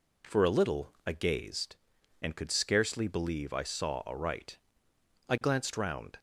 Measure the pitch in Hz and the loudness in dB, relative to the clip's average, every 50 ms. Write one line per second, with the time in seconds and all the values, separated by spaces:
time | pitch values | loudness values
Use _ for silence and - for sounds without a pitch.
0 | _ _ _ _ - - - 107 95 87 98 160 202 110 78 73 69 - _ _ | _ _ _ _ -16 0 4 6 6 6 6 4 4 2 2 -2 -4 -8 _ _
1 | _ - 78 - - 90 78 64 58 52 - - - - - _ _ _ _ _ | _ -6 -4 0 0 2 2 0 -2 -6 -6 -8 -8 -8 -10 _ _ _ _ _
2 | _ _ _ _ - 80 80 - 80 76 - - - - 104 104 110 - - 110 | _ _ _ _ -6 -6 -4 -6 -6 -4 -2 -2 2 4 4 4 4 4 0 -2
3 | 113 98 - 90 85 85 82 76 71 67 65 67 69 - - - - 78 69 64 | -4 -2 0 -2 0 0 -2 -2 -4 -4 -4 -4 -4 -4 -4 -4 -2 -2 -2 -4
4 | - 57 64 67 80 85 65 - - - - _ _ _ _ _ _ _ _ _ | -6 -6 -6 -4 -2 -4 -4 -4 -10 -16 -18 _ _ _ _ _ _ _ _ _
5 | _ _ _ _ _ - 127 120 - 143 135 131 - - - 110 104 90 73 64 | _ _ _ _ _ 0 0 2 2 2 2 2 0 -2 -2 -2 0 0 -2 -4
6 | 57 50 - - | -6 -12 -16 -18